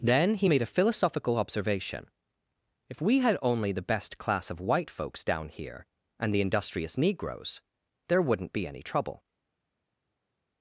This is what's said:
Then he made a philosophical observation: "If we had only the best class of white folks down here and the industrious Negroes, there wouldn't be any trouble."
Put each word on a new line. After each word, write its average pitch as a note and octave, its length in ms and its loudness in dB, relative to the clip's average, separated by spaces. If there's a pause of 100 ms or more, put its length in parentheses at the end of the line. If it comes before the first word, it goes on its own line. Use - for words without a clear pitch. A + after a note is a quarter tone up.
Then C#3 300 4
he G3 160 2
made C#3+ 140 4
a - 140 -4
philosophical F3 600 2
observation: G2+ 720 -2 (800)
"If - 140 -8
we A#3 160 4
had B3 240 4
only A2+ 320 2
the F#2 140 -4
best - 300 -2
class G2 320 -2
of E2+ 80 -4
white B2+ 320 0
folks - 360 -6
down D#2+ 240 -2
here B1+ 360 -12 (320)
and G#2+ 160 0
the G2+ 60 4
industrious G2 560 0
Negroes, B2+ 640 -2 (480)
there F3+ 140 4
wouldn't G#2 320 0
be G2 120 -2
any C#2 160 -10
trouble." - 420 -4 (1400)